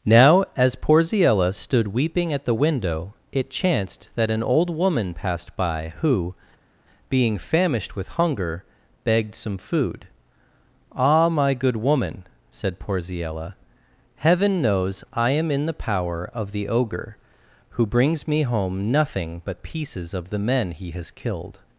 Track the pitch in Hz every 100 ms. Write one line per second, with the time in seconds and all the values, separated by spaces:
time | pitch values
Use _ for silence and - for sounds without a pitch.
0 | 104 113 135 180 - - 127 - - 156
1 | 165 214 156 104 90 98 - 123 104 107
2 | 160 180 170 143 - 113 151 143 95 80
3 | 92 - _ 135 131 - 185 131 98 -
4 | - - 110 110 107 135 175 156 185 143
5 | 95 85 98 85 - - 90 80 80 -
6 | 160 110 87 - _ _ _ _ _ _
7 | _ 131 120 104 - 160 180 120 - 98
8 | 92 - 170 113 87 82 - _ _ _
9 | - 113 107 - 110 98 - 165 101 -
10 | - _ _ _ _ _ _ _ _ -
11 | 131 160 165 160 139 131 131 113 120 147
12 | 90 92 - _ _ - 98 87 - 95
13 | 85 90 80 80 82 - _ _ _ _
14 | _ _ 156 175 202 190 127 98 95 98
15 | - - 120 147 165 139 151 - - 98
16 | 87 85 90 117 101 104 101 117 117 87
17 | - - _ _ _ _ _ - 110 120
18 | 139 160 - 151 131 117 95 95 101 139
19 | 147 - 82 85 - 85 - 160 147 95
20 | 85 92 87 104 107 131 95 82 87 78
21 | 82 - 120 90 92 - _